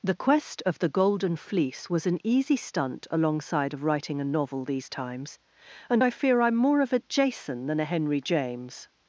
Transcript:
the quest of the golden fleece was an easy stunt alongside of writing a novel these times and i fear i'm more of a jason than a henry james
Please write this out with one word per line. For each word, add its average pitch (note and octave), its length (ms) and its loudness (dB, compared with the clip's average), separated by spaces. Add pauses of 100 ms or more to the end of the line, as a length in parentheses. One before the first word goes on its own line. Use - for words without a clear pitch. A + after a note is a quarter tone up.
the F#3 120 0
quest - 500 0
of F3+ 140 0
the E3 100 2
golden F#3+ 460 2
fleece - 560 -2
was E3+ 180 0
an F3 160 0
easy C4 320 2
stunt C3+ 560 -4
alongside D#3 640 0
of C#3 100 -8
writing D3 380 -2
a C#3 40 -2
novel C#3 380 -2
these C3+ 260 -4
times B2+ 500 -8 (500)
and B3 160 4
i B3 100 4
fear B3 300 2
i'm A#3 160 2
more C#4+ 240 4
of C4 120 0
a B3 60 2
jason D3+ 680 -2
than D3+ 120 0
a D#3 60 0
henry D3 360 0
james B2 680 -4 (200)